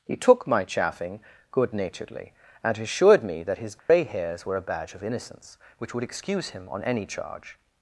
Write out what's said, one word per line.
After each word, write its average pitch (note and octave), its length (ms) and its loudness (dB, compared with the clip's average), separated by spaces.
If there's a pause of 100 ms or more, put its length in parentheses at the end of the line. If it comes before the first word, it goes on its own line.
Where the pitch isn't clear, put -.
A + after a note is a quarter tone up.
He B2+ 140 -6
took - 300 6
my A2+ 160 4
chaffing F#2 560 -2 (320)
good B2 220 2
naturedly - 600 -8 (300)
and A2 160 2
assured F3 440 6
me E2+ 200 -6
that F#2+ 160 -4
his A2 160 -10
gray E3+ 320 4
hairs E2+ 420 -6
were F#2+ 100 -2
a F#2+ 60 -2
badge E2 320 -8
of F#2 100 -12
innocence - 540 -8 (220)
which A#2 140 -10
would A#2+ 100 -4
excuse - 460 -6
him F#2 200 -12
on F#2+ 140 -6
any A2+ 220 -2
charge. - 520 -12 (240)